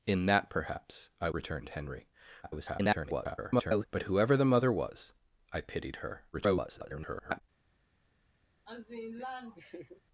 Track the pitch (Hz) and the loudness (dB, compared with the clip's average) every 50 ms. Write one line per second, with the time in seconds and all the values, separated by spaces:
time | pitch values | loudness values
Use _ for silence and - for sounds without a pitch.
0 | _ - 98 95 92 95 101 101 - - - - 76 - - - _ - - - | _ 2 2 4 6 6 6 4 4 2 -2 -2 -2 -2 -6 -8 _ -12 -14 -14
1 | - - _ _ 87 85 80 80 78 - 82 69 - - - 78 73 69 67 62 | -14 -16 _ _ -4 -2 -2 -2 -4 -4 -6 -6 -8 -8 -8 -8 -8 -8 -10 -12
2 | - _ _ _ - - - - - - - 78 - - - - 98 98 - - | -12 _ _ _ -20 -20 -20 -18 -14 -10 -8 -8 -6 -4 0 2 4 4 4 2
3 | 76 - 78 64 - - - - - - 127 123 - - - 104 - _ - 95 | 0 -2 -2 -2 -2 -4 -6 -6 -4 2 2 2 4 4 2 2 2 _ -4 -4
4 | - 98 95 98 110 127 143 135 139 135 127 120 123 127 110 85 65 - - - | 0 2 4 4 6 6 6 6 6 6 6 6 6 4 2 2 0 -2 -4 -10
5 | - - _ _ _ _ _ _ _ _ - 85 - - - 80 - 67 - - | -12 -12 _ _ _ _ _ _ _ _ -8 -6 -6 -4 -6 -6 -6 -6 -8 -8
6 | - - - - _ _ - - - 98 95 87 - - - - - - 71 73 | -8 -8 -10 -10 _ _ -8 2 2 4 4 4 0 -4 -8 -12 -10 -10 -8 -8
7 | 78 - - - - - - - _ _ _ _ _ _ _ _ _ _ _ _ | -6 -8 -8 -8 -4 -6 -6 -6 _ _ _ _ _ _ _ _ _ _ _ _
8 | _ _ _ _ _ _ _ _ _ _ _ _ _ 220 226 247 226 - 240 226 | _ _ _ _ _ _ _ _ _ _ _ _ _ -14 -14 -14 -12 -12 -10 -10
9 | 226 226 226 240 254 262 254 254 247 226 - 165 - - - 175 160 _ - 403 | -8 -8 -8 -8 -8 -8 -8 -8 -10 -12 -16 -18 -16 -14 -14 -14 -14 _ -18 -20
10 | _ _ | _ _